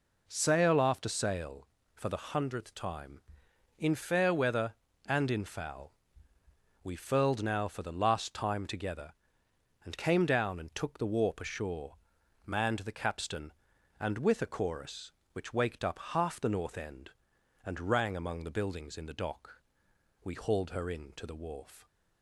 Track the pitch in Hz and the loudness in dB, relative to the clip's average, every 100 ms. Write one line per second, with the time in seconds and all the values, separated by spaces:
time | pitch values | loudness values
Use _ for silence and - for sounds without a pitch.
0 | _ _ _ - - 156 175 156 131 131 | _ _ _ 0 4 6 8 8 6 2
1 | 113 - 107 92 76 69 - _ _ - | -2 0 0 0 -4 -10 -18 _ _ -8
2 | 104 90 - 151 139 123 - - 95 78 | -4 -4 -2 -2 -2 -4 -8 -8 -6 -6
3 | 69 71 - - _ _ _ _ 156 151 | -10 -16 -20 -20 _ _ _ _ 0 0
4 | - 175 185 170 127 117 113 - _ _ | 2 4 4 6 4 4 0 -4 _ _
5 | - 143 135 113 98 - 78 67 73 _ | 0 2 2 0 -2 -6 -8 -8 -14 _
6 | _ - - _ _ _ _ _ 95 87 | _ -20 -20 _ _ _ _ _ -8 -8
7 | - 135 139 120 107 107 104 - 87 85 | 0 4 4 4 2 2 0 -4 -6 2
8 | 107 113 - - 107 104 98 95 95 78 | 4 4 0 -2 0 0 -2 -4 -4 -6
9 | 73 _ _ _ _ _ _ _ - - | -10 _ _ _ _ _ _ _ -12 -2
10 | 160 175 165 123 107 90 80 - 147 - | 4 4 6 4 2 -2 -8 -4 -6 -2
11 | 107 113 107 - 90 - 101 82 71 - | 0 4 2 0 -8 -4 -4 -4 -8 -14
12 | _ _ _ _ - 101 113 110 101 - | _ _ _ _ -2 2 2 0 -4 -2
13 | 113 - - 85 76 - _ _ _ _ | -2 0 -6 -6 -8 -16 _ _ _ _
14 | 107 104 170 226 - - 92 78 71 - | -2 2 2 2 -2 -2 -2 -2 -8 -14
15 | - _ _ - - 113 120 - 95 - | -16 _ _ -10 -4 0 0 0 -4 -2
16 | - 165 170 - 120 101 82 - 76 67 | -2 0 0 0 0 0 -2 -6 -10 -12
17 | 67 _ _ _ _ _ 98 87 90 120 | -18 _ _ _ _ _ -8 -4 2 2
18 | 110 90 85 85 82 78 101 85 73 - | 2 -2 -4 -4 -4 -2 -2 -4 -10 -10
19 | 80 - 85 - - - _ _ _ _ | -10 -4 -6 -6 -16 -20 _ _ _ _
20 | _ _ 95 85 - 101 90 95 87 82 | _ _ -10 -4 0 2 0 -4 -4 -6
21 | 71 - 80 80 82 69 67 - - _ | -8 -12 -10 -10 -10 -10 -14 -20 -20 _
22 | _ _ | _ _